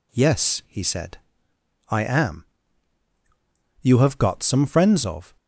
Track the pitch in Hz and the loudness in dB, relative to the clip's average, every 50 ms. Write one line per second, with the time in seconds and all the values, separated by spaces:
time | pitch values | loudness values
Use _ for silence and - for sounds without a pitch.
0 | _ _ _ 117 131 160 135 - - - - - _ _ _ 104 92 - - 92 | _ _ _ 0 0 0 0 0 -4 -6 -6 -8 _ _ _ -8 -8 -6 -8 -8
1 | 85 - - - _ _ _ _ _ _ _ _ _ _ _ _ _ _ 110 110 | -10 -12 -16 -20 _ _ _ _ _ _ _ _ _ _ _ _ _ _ -4 -4
2 | 107 - 127 151 156 98 78 - - _ _ _ _ _ _ _ _ _ _ _ | -2 -2 -2 -2 -2 -4 -6 -14 -20 _ _ _ _ _ _ _ _ _ _ _
3 | _ _ _ _ _ _ _ _ _ _ _ _ _ _ _ _ - 131 127 123 | _ _ _ _ _ _ _ _ _ _ _ _ _ _ _ _ 2 4 6 6
4 | 135 139 135 _ 120 98 92 - - - - 131 147 139 - 165 180 208 214 165 | 4 2 2 _ -2 -2 -2 -4 -6 -2 0 0 0 2 2 2 4 4 2 2
5 | 127 95 78 78 - - _ _ _ | 0 -6 -8 -10 -16 -20 _ _ _